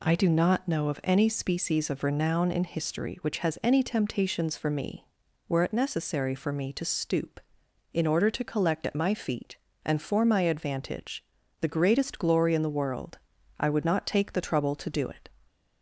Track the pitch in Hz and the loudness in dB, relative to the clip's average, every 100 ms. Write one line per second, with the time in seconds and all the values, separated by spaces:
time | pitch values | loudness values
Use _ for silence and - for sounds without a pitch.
0 | 156 170 180 160 175 190 - 160 147 143 | 2 4 4 6 4 2 2 0 0 -2
1 | - 185 220 - - 180 - 156 151 135 | 2 4 4 0 -2 -2 0 0 0 -2
2 | 147 143 156 165 180 175 175 - - - | 0 0 0 2 2 0 -2 -4 -6 -6
3 | 127 - 156 - 170 - 233 269 254 226 | -8 -4 -4 -2 -4 0 2 2 2 0
4 | 208 - 190 - 165 - 151 147 - - | 0 0 -2 0 -4 -2 -2 -2 -4 -10
5 | _ _ _ _ _ 170 180 220 277 - | _ _ _ _ _ 0 2 0 -2 -2
6 | - 143 131 131 143 143 139 - 165 - | -4 -2 -2 -2 -4 -4 -4 -6 -6 -6
7 | - 170 - - _ _ _ _ _ 165 | -2 -2 -4 -14 _ _ _ _ _ -2
8 | 160 156 208 - 233 220 175 156 - 151 | 0 2 2 0 -4 0 0 0 -4 -2
9 | 170 214 - 123 - - _ _ - 156 | -2 -2 -4 -6 -8 -20 _ _ -2 -2
10 | - 202 233 208 175 151 143 135 - - | 0 2 4 4 2 0 -2 -4 -6 -10
11 | - - _ _ _ _ 156 160 180 240 | -8 -14 _ _ _ _ -2 2 4 4
12 | 269 - 165 165 165 160 156 147 139 131 | 0 -2 2 4 4 2 0 0 -2 -4
13 | - - _ _ _ - 151 151 160 190 | -8 -16 _ _ _ -2 0 2 2 0
14 | - 202 202 185 - 156 143 147 - 151 | 2 0 0 -4 0 0 0 -2 -4 -2
15 | 131 - - _ _ _ _ _ | -4 -6 -20 _ _ _ _ _